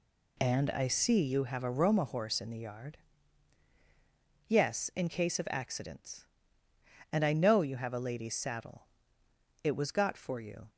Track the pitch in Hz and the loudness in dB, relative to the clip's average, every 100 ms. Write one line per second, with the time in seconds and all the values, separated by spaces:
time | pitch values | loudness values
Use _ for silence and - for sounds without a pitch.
0 | _ _ _ - 127 127 143 - 131 - | _ _ _ -2 2 2 2 0 -2 0
1 | - 226 139 135 127 127 127 127 180 214 | 2 2 4 0 0 -4 -4 2 4 4
2 | 139 123 107 - 110 113 113 104 135 151 | 2 -4 -4 -4 -6 -8 -10 -10 -14 -16
3 | _ _ _ _ _ _ _ _ _ _ | _ _ _ _ _ _ _ _ _ _
4 | _ _ _ _ _ 214 123 - - - | _ _ _ _ _ 4 4 0 -6 -4
5 | 175 - 175 - 170 135 123 - 90 71 | -4 0 -2 -2 -4 -4 -4 -8 -10 -12
6 | - - _ _ _ _ _ _ _ - | -16 -18 _ _ _ _ _ _ _ -20
7 | - 156 151 156 185 220 143 127 127 123 | -4 0 2 6 6 6 4 -2 -4 -4
8 | 123 120 113 - 135 117 - - _ _ | -4 -4 -6 -6 -6 -6 -10 -18 _ _
9 | _ _ _ _ _ _ 156 131 143 - | _ _ _ _ _ _ -2 0 0 2
10 | 202 - - 123 107 - 110 | 0 -2 -8 -8 -8 -12 -14